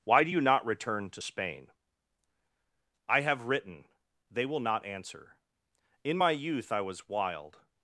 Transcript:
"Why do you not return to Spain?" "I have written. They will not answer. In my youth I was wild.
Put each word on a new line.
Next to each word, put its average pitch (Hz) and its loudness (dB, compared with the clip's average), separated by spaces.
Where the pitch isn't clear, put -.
"Why 127 6
do 165 0
you 175 2
not 135 4
return 104 -4
to - -16
Spain?" 71 -8
"I 131 4
have 143 -2
written. 98 -4
They 120 -2
will 143 -4
not 110 0
answer. 95 -14
In 165 0
my 180 4
youth 147 -4
I 104 0
was 95 -8
wild. 90 -4